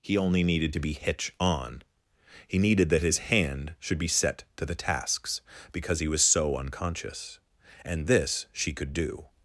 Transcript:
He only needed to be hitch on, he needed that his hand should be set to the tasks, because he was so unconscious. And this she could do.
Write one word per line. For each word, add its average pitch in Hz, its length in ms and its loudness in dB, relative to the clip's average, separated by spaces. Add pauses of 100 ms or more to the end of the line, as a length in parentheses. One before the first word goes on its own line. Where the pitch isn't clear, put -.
He 101 160 0
only 90 260 4
needed 80 300 2
to 80 60 -2
be 76 140 -2
hitch - 460 -4
on, 67 440 -2 (640)
he 95 80 0
needed 95 320 6
that 82 140 4
his 82 160 2
hand 73 580 0
should 80 220 -4
be 87 80 -2
set - 360 0 (120)
to - 100 -6
the - 80 -6
tasks, - 680 -4 (300)
because - 280 -2
he 80 80 0
was 78 160 2
so 76 320 4
unconscious. - 840 -8 (460)
And 80 240 -4
this - 460 2
she - 180 -2
could 71 240 -6
do. 76 320 -2 (180)